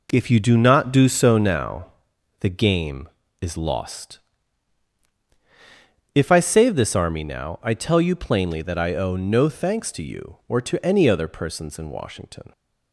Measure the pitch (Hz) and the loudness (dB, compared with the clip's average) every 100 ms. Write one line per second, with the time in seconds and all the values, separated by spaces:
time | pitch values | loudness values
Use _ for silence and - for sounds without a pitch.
0 | - 131 - 117 110 117 120 143 - 131 | 0 -2 2 2 4 4 6 4 4 4
1 | 131 - 123 113 101 80 57 55 90 _ | 4 4 4 4 2 -2 -4 -10 -14 _
2 | _ _ _ _ 101 90 107 90 78 67 | _ _ _ _ -6 0 0 0 -4 -10
3 | 82 _ _ _ 87 82 80 60 - - | -14 _ _ _ -8 -4 -4 -4 -6 -16
4 | - - _ _ _ _ _ _ _ _ | -18 -20 _ _ _ _ _ _ _ _
5 | _ _ _ _ _ _ - - _ _ | _ _ _ _ _ _ -20 -20 _ _
6 | _ 143 135 175 - 214 254 165 107 101 | _ 0 4 4 4 4 4 2 0 0
7 | 85 80 76 64 73 - 113 113 - 170 | -2 -4 -6 -8 -10 -8 -6 -6 0 2
8 | 175 180 - 107 92 80 80 85 85 85 | 2 -2 -2 0 0 -4 -4 -4 -2 -2
9 | 95 92 95 113 151 - 175 220 - - | -2 -2 0 2 0 0 -4 -4 -8 -10
10 | 71 50 - - _ 120 - 170 170 202 | -10 -12 -14 -20 _ -6 -4 -4 0 4
11 | 143 87 82 - 82 - 78 78 78 60 | 4 2 -2 -6 -10 -8 -12 -12 -12 -10
12 | - - - - - _ _ _ _ | -12 -16 -18 -18 -20 _ _ _ _